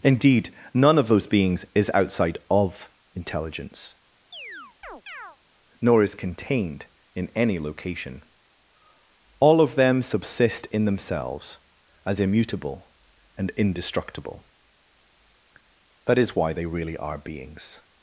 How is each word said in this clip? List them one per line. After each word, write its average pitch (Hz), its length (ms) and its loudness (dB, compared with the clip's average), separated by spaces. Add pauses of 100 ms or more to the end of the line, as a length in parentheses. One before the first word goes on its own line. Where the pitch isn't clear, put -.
Indeed, 131 460 4 (240)
none 143 240 6
of 123 100 2
those 104 200 4
beings 95 380 2 (100)
is 104 180 2
outside 90 440 0 (120)
of 98 400 0 (240)
Intelligence, 80 840 -8 (1800)
nor 117 220 4
is 101 140 0
contained 90 720 -6 (260)
in 90 220 -6
any 110 240 0
location; 76 640 -10 (1120)
all 160 240 8
of 127 140 2
them 131 260 4
subsist - 680 0
in 107 140 0
themselves 76 760 -4 (440)
as 101 160 -2
immutable 95 760 -2 (440)
and 95 180 -4
indestructible. - 880 -4 (1600)
That 123 120 4
is 120 160 2
why 80 180 0
they 85 140 -4
really 82 320 -6
are 73 220 -8
beings. 73 640 -10 (180)